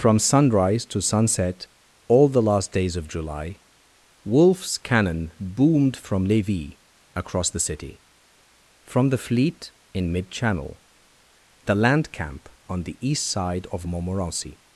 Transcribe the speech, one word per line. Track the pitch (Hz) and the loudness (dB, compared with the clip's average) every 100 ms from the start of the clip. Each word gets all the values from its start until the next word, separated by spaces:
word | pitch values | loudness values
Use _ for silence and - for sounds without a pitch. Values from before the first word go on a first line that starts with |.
From | 117 107 | 6 4
sunrise | - 139 147 107 92 113 - | 4 4 4 4 2 0 -2
to | 104 | -4
sunset | - 107 113 - 90 92 - _ _ _ - | 0 2 2 0 -2 -4 -16 _ _ _ 2
all | 120 143 | 6 6
the | 131 | 4
last | 110 101 - | 2 2 0
days | 98 92 | -2 -2
of | 87 76 | -4 -8
July, | 85 78 76 82 104 _ _ _ _ _ _ | -8 -8 -8 -10 -12 _ _ _ _ _ _
Wolfe's | 101 127 175 185 - - | 0 4 4 4 -4 -8
cannon | - 120 95 82 80 - | 0 2 2 -2 -6 -8
boomed | 95 104 147 156 139 | -10 2 4 4 2
from | - - 98 | -2 -4 -2
Lévis | 95 110 98 95 73 - _ _ _ | 2 2 2 -4 -6 -16 _ _ _
across | 87 - 92 90 | -10 -4 -4 -4
the | 104 | -4
city, | - 76 69 - _ _ _ _ _ _ _ _ | -6 -6 -10 -16 _ _ _ _ _ _ _ _
from | - 127 135 | -4 0 2
the | 127 | 0
fleet | - 117 151 - - _ _ | 0 0 0 -2 -20 _ _
in | 95 87 | -4 -2
mid | 90 92 | -2 -4
channel, | - 113 87 69 - _ _ _ _ _ _ _ _ - | -4 -2 -2 -6 -14 _ _ _ _ _ _ _ _ -2
the | |
land | 104 117 147 156 | 2 4 2 -2
camp | - 78 71 - - - | -8 -10 -10 -18 -20 -8
on | 90 | -8
the | 82 - | -6 -6
east | 131 147 - | -4 -4 -4
side | 104 90 90 - | -4 -4 -4 -6
of | 92 | -8
Montmorency. | 85 87 87 98 87 - 76 - _ | -6 -6 -4 -4 -4 -6 -10 -16 _